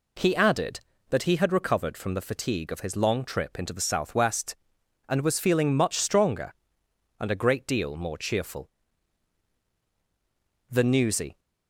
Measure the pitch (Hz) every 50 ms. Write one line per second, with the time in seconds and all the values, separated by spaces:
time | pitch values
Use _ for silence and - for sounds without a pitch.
0 | _ _ _ - - 185 185 165 202 214 147 - 82 - - - _ _ _ _
1 | _ _ - 131 - 175 175 156 196 180 185 180 - - 120 98 - 78 - -
2 | - 98 92 95 - - 107 - - - 113 85 80 - - - - 95 95 101
3 | 107 110 113 127 131 - - - 80 - _ - 90 - 85 98 - - 104 82
4 | 76 - - 117 117 113 - - - - - _ _ _ _ _ _ _ _ _
5 | _ - 135 139 139 160 - - - 185 170 160 151 147 139 139 170 - - -
6 | - - - 202 214 170 113 - - - - _ _ _ _ _ _ _ _ _
7 | _ _ _ _ 110 104 107 95 113 120 135 135 _ - 135 113 85 71 73 80
8 | 87 82 76 - - - 120 98 87 - - 69 65 _ _ _ _ _ _ _
9 | _ _ _ _ _ _ _ _ _ _ _ _ _ _ _ _ _ _ _ _
10 | _ _ _ _ _ _ _ _ _ _ _ _ _ _ 120 127 120 123 127 135
11 | 123 110 - - 87 69 - _ _ _ _ _ _